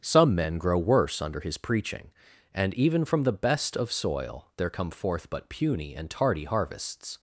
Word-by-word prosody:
Some 160 - +7
men 85 -1 0
grow 90 +1 +2
worse 85 - +3
under 75 -1 -5
his 80 +1 -5
preaching, 110 0 -3 0.4
and 95 0 0
even 160 +5 +3
from 160 -1 +2
the 130 -2 +3
best 95 - +1
of - - -2
soil - - -3
there 90 -2 -1
come 95 -3 -5
forth - - -4
but - - -7
puny 115 - -2
and 80 +2 -10
tardy 75 - +1
harvests. 75 - -4
95 Hz, 180 wpm, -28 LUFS, 80-130 Hz, 0.4 s, Some